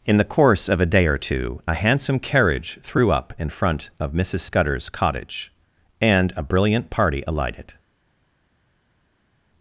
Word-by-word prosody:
IN 105 -2 +4
the 105 - +4
course 130 - +4
of 100 -2 +1
a - - +5
day 90 +1 +4
or 75 -3 +1
two, 65 -2 -5
a 80 - 0
handsome 130 - +1
carriage - - 0
threw - - +1
up - - -2
in 80 -2 -6
front - - -3
of 70 - -5
Missus 90 +2 0
Scudder's 70 -4 0
cottage, - - -4 0.5
and 95 -5 +3
a 80 - -5
brilliant 105 - 0
party 80 -11 0
alighted. 70 -5 -6
90 Hz, 150 wpm, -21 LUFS, 75-105 Hz, 0.5 s, a